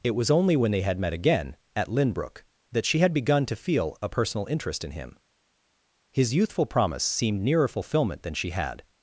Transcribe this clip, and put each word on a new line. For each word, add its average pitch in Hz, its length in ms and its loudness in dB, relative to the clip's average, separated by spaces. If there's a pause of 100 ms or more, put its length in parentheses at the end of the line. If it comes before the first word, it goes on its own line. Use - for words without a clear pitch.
It 117 120 0
was 120 160 2
only 175 240 6
when 117 160 4
they 98 100 2
had 95 180 0
met 87 140 0
again 87 440 0 (180)
at 107 140 -2
Lynbrook 113 540 -2 (280)
that 117 140 -2
she - 140 0
had 180 140 4
begun 143 320 2
to 117 100 -4
feel 110 460 0
a 104 80 -4
personal 107 400 -2
interest 117 380 -4
in 71 80 -10
him. 65 260 -12 (920)
His 123 240 0
youthful 180 320 0
promise 90 380 0
seemed 107 380 -2
nearer 143 260 2
fulfillment 110 540 -2
than 80 120 -6
she 87 160 -4
had 76 320 -6 (200)